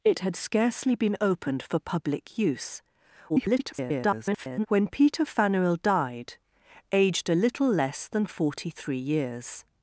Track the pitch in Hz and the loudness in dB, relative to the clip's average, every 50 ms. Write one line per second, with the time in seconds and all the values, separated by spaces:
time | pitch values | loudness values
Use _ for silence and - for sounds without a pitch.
0 | _ 220 180 - 185 190 175 - - - - 214 226 240 - - - 262 247 - | _ 2 2 2 0 -4 -4 -4 -6 -2 0 2 2 2 0 0 0 0 2 2
1 | 226 208 208 - 214 196 185 - - 147 135 131 - - - 156 _ - - 165 | 2 0 2 2 2 0 0 0 -2 -4 -4 -4 -4 -2 -2 -2 _ -2 -6 -2
2 | _ 147 143 - _ - - - 220 165 127 - - - - - _ _ _ _ | _ -2 -4 -4 _ -10 -4 -2 0 0 0 -2 -8 -14 -14 -16 _ _ _ _
3 | _ _ _ - - - 156 156 - 190 240 254 - - - - 131 127 147 135 | _ _ _ -20 -6 0 0 0 2 2 0 0 0 -6 -6 -6 -4 -2 -2 0
4 | 123 - 202 214 214 202 202 - - 131 127 160 214 - 208 202 208 - - - | 0 0 0 0 -2 -2 -4 -2 -4 -8 -4 -4 -2 2 2 2 2 0 2 4
5 | 285 294 - - 311 - - - 208 202 196 185 180 175 175 165 - 208 196 175 | 4 4 4 0 -4 -2 2 2 2 2 2 2 2 2 0 0 2 2 2 2
6 | 143 123 123 120 123 - - _ _ _ _ _ _ _ - - _ _ - 196 | 2 -2 -6 -10 -12 -14 -18 _ _ _ _ _ _ _ -20 -20 _ _ 2 4
7 | 196 190 175 - - - 165 170 208 240 - - 277 262 214 160 135 135 - - | 4 4 2 -2 0 2 2 4 2 2 2 2 2 2 4 2 2 0 -2 -8
8 | - - - 214 214 - - - 165 147 143 - - 175 - - - - 135 127 | -12 -4 -2 -2 -2 -2 -2 0 0 0 0 -2 -8 -8 -10 -8 -6 -4 -4 -4
9 | 127 139 151 156 139 123 120 123 120 - - - - _ _ _ | -2 -2 0 0 0 -2 -6 -10 -12 -14 -16 -18 -20 _ _ _